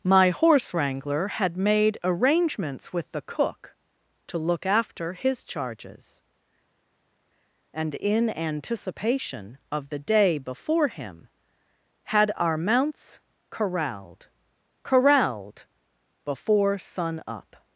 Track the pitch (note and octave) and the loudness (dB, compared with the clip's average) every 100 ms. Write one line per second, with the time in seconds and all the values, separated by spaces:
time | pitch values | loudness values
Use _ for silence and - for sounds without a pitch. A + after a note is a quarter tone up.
0 | F3+ F#3+ F#3 F3 E4 C#4+ - F3 C#3+ C3+ | 6 6 6 4 6 4 2 -2 -2 -2
1 | C#3+ D3 G3 - F#3 E3+ G3+ G#3+ G#3+ G#3 | -2 -2 -2 -2 -2 0 2 4 2 2
2 | F#3 F3 B3+ E4 F4 - D#3 C3+ - F3 | -2 2 2 4 2 0 -4 -4 -4 -6
3 | - D3+ - - - - - _ _ _ | -4 -8 -6 -2 -2 -2 -20 _ _ _
4 | _ _ - E3+ D#3+ E3+ F#3+ G#3 A3+ - | _ _ -8 -4 0 0 2 0 0 -8
5 | E3 F#3 C4 C4 - D#3+ B2+ A#2 F#2+ - | -8 -2 -2 -2 -8 -6 -6 -6 -14 -16
6 | - - _ _ _ _ _ _ _ _ | -20 -20 _ _ _ _ _ _ _ _
7 | _ _ _ _ _ _ _ D#3 D#3+ - | _ _ _ _ _ _ _ -6 -4 -2
8 | G3+ G#3+ A#3 - E3 D3+ - - - - | 0 2 0 -2 -4 -4 -4 -6 -6 -4
9 | A3 C4+ - A#2+ G2 B2+ _ D3 C#3 D3 | -2 -2 -4 -10 -12 -16 _ -6 -6 -10
10 | C#3+ G#3+ G3 D3+ C3 B2+ - E4 C#4+ - | 0 4 4 2 -4 -8 -2 0 0 -2
11 | A2 E2+ - _ _ _ _ _ _ _ | -12 -12 -20 _ _ _ _ _ _ _
12 | - G#3+ G#3 - E3+ D#3+ F3+ A#3+ D4 - | -2 2 2 0 -2 0 0 0 0 -6
13 | - - _ _ _ - G3+ F3 C#3+ G2+ | -18 -20 _ _ _ -4 -2 -2 -4 -6
14 | F#2 - - _ _ _ _ _ - C4 | -12 -20 -20 _ _ _ _ _ 2 4
15 | C4+ C#4+ D#3+ A2 G2 - - _ _ _ | 6 4 2 -2 -10 -16 -20 _ _ _
16 | _ _ - C3+ - G#3 G3 G3 - - | _ _ -6 -4 2 4 4 0 -6 -4
17 | E3 D#3+ - A2 _ - _ | -4 -4 -8 -10 _ -20 _